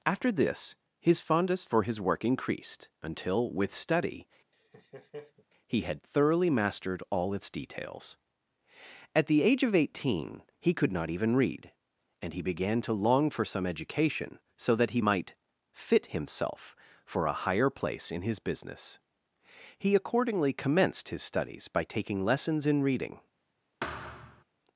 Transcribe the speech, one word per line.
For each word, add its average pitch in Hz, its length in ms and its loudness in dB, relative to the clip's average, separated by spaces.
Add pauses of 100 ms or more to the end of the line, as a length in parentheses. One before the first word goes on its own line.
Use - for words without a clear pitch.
After 190 260 2
this 127 440 0 (240)
his 170 200 4
fondness 180 460 0
for 113 160 4
his 107 180 -4
work 90 240 0
increased - 680 -2 (120)
until, 92 480 -2
with 92 240 -2
study, - 540 -2 (1400)
he 110 140 0
had 80 200 -6
thoroughly 165 480 2
mastered 101 640 -2
all 98 240 0
its - 160 -6
details. - 680 -10 (960)
At 160 140 4
the 151 160 6
age 247 180 4
of 226 140 2
eighteen 101 680 0 (160)
he 175 140 2
could 117 180 2
not 82 180 -2
even 110 260 0
read, 104 360 0 (500)
and 85 120 -6
he 90 80 -4
began 92 400 0
to 117 120 -4
long 123 360 2
for 117 160 -2
some 92 220 -2
education, - 720 -4 (180)
so 117 180 2
that 117 160 0
he 120 100 0
might 104 360 0 (380)
fit - 340 0
himself - 680 -6 (280)
for 85 220 -2
a 73 140 -2
higher 104 280 2
place - 420 -4
in 85 120 -6
his 104 160 -2
business. - 600 -6 (760)
He 196 180 2
accordingly 196 580 2
commenced 147 560 2
his - 140 -4
studies - 460 -4
by 85 160 0
taking 98 400 -4
lessons 143 420 0
in 147 160 2
reading 127 380 -2 (1500)